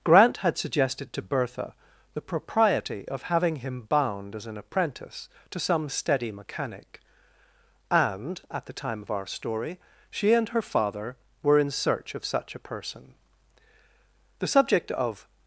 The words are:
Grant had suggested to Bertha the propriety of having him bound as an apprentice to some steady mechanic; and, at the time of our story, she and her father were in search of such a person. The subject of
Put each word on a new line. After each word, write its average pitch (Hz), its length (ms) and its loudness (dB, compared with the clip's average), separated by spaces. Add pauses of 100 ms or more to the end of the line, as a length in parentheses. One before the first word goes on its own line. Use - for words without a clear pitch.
Grant 208 340 8
had 170 200 0
suggested 135 560 -2
to 131 80 -4
Bertha 123 520 -2 (400)
the 151 80 -6
propriety 156 840 0
of - 160 -8
having 165 340 0
him 127 300 -8
bound 104 480 0
as 104 100 -10
an 110 120 -8
apprentice - 720 -4 (200)
to 175 100 -6
some 156 280 0
steady 127 440 0
mechanic; 104 720 -10 (880)
and, 135 500 0 (100)
at 135 160 -6
the 127 60 -12
time 113 300 -6
of 104 80 -12
our 98 160 -2
story, 123 520 -6 (320)
she 208 220 2
and 226 180 2
her 233 120 -2
father 107 540 -2 (260)
were 147 160 6
in 143 120 2
search - 440 -2
of 123 100 -8
such - 300 -4
a 131 60 -10
person. 90 540 -12 (1200)
The - 80 -2
subject - 460 4
of 117 360 -4 (180)